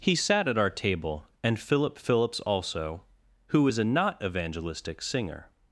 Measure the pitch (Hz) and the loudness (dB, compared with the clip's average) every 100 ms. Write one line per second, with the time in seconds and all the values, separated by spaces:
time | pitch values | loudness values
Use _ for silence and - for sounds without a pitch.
0 | - 170 - 208 165 110 101 - 101 90 | 2 2 2 2 2 2 2 2 -2 0
1 | 78 76 - _ 117 110 - 143 147 - | -2 -6 -10 _ -2 -2 0 0 0 -2
2 | - 120 117 - - 98 87 85 78 85 | 0 2 2 -2 0 0 -2 -6 -6 -8
3 | _ _ _ _ _ 156 139 113 110 143 | _ _ _ _ _ 4 4 4 2 2
4 | 202 - 98 90 82 80 82 78 - 82 | 0 -2 -4 -2 -4 -4 -6 -8 -10 -10
5 | - 131 92 76 - _ _ | -6 -4 -4 -8 -16 _ _